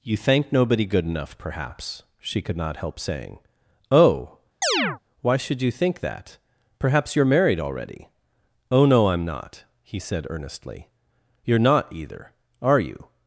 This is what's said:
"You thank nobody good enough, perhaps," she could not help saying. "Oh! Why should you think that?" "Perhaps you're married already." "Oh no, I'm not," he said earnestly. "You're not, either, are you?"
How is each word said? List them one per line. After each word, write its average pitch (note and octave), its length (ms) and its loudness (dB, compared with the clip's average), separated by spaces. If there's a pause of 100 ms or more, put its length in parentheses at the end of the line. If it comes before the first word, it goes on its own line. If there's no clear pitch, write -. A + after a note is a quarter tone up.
"You A2 140 -2
thank C#3 340 2
nobody A#2+ 340 2
good F#2+ 200 0
enough, D#2+ 320 -4
perhaps," - 640 -10 (160)
she - 220 -6
could F2 160 -6
not D#2 200 -6
help - 220 -8
saying. B1 400 -8 (520)
"Oh! A#2+ 460 4 (840)
Why B2 160 0
should B2+ 240 -6
you B2+ 100 0
think F3+ 280 -2
that?" - 380 -10 (420)
"Perhaps C#3 360 0
you're C#3+ 100 4
married C3+ 340 2
already." C2 480 -10 (640)
"Oh C3+ 140 6
no, A#2 240 6
I'm E2+ 160 0
not," - 380 -10 (200)
he - 160 -10
said E2+ 280 -6
earnestly. C2+ 600 -12 (540)
"You're A#2 160 2
not, C3 320 2
either, C2 420 -14 (280)
are C3 180 2
you?" C2+ 280 -8 (200)